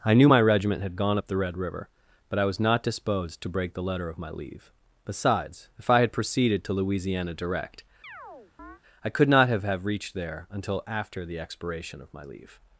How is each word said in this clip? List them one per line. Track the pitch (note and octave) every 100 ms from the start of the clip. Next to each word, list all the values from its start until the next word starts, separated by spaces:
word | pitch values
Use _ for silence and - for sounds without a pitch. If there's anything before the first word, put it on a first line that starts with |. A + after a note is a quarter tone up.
I | A2
knew | A2+ C#3
my | C3
regiment | A2 G#2 G#2 F#2
had | F#2+ F2+
gone | G2+
up | G#2
the | - F#2+
Red | F#2 F2
River, | F2+ E2+ - _ _ _ _
but | G2+
I | G2+
was | F#2
not | A2 A#2
disposed | - - - G2 E2+ -
to | F#2+
break | F#2 F2+
the | F#2
letter | F#2 F#2 E2+
of | E2
my | D#2
leave; | E2 D#2 - - _ _ _
besides, | - G2+ C3+ G#2 D2+ - - -
if | -
I | B2
had | A#2+
proceeded | - A2 - B2 G2+
to | -
Louisiana | G2 G2 G2 F#2 F#2 F2
direct, | E2 F2 F2 - - _ _ C6+ F#5 A#4+ D4 F#4+ - E4+ - _ _
I | A2
could | - C#3+
not | C#3 B2+
have | A2
have | G2+ F#2+ G2
reached | G#2 -
there | F#2+ E2 - F#2
until | G2+ F#2+ G2 -
after | A2 G#2 - E2+
the | E2
expiration | D#2+ - E2+ E2 D#2+ C#2+
of | C2+
my | -
leave. | C#2+ A#1 - - _